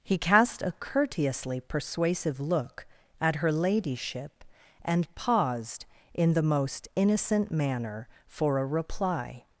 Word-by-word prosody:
He 190 - +1
cast 205 +9 +5
a 180 - -2
courteously 140 - -1
persuasive 160 +2 -2
look 150 -2 -3 0.3
at 160 -1 +2
her 160 0 +2
ladyship, 155 - -2 0.4
and 170 -1 0
paused 125 - 0 0.3
in 165 -1 +3
the 165 - +3
most 145 -3 0
innocent 210 +1 +2
manner 125 -8 -3 0.2
for 150 -3 0
a 135 - 0
reply. 160 - -3
160 Hz, 120 wpm, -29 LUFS, 135-180 Hz, 0.4 s, cast